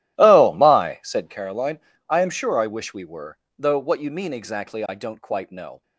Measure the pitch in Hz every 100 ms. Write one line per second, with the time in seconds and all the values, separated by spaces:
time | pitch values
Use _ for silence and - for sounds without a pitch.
0 | _ - 214 185 113 80 151 127 85 67
1 | - 117 82 - 95 101 139 156 _ _
2 | _ 160 185 - 254 135 110 110 - 101
3 | 85 82 73 - _ _ 143 143 135 143
4 | 147 156 190 127 98 107 98 110 104 98
5 | 117 110 - 101 95 92 78 69 _